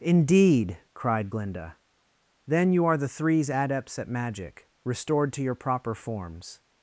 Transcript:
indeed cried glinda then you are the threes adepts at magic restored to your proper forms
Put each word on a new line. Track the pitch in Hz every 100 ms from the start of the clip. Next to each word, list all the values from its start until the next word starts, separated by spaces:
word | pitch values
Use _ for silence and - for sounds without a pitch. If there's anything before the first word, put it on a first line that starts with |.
indeed | 165 175 143 190 190 135 95 90 _
cried | - 123 113 98
glinda | 107 101 90 82 - _ _ _ _ _ _ -
then | 160 185
you | 180
are | 170 156
the | 139
threes | - 156 160 143
adepts | 131 139 135 - -
at | 107
magic | 123 120 101 82 - _ _
restored | 123 120 - 147 143
to | 139
your | 131
proper | 123 139 127 117
forms | 107 - 107 87 82 - - _ _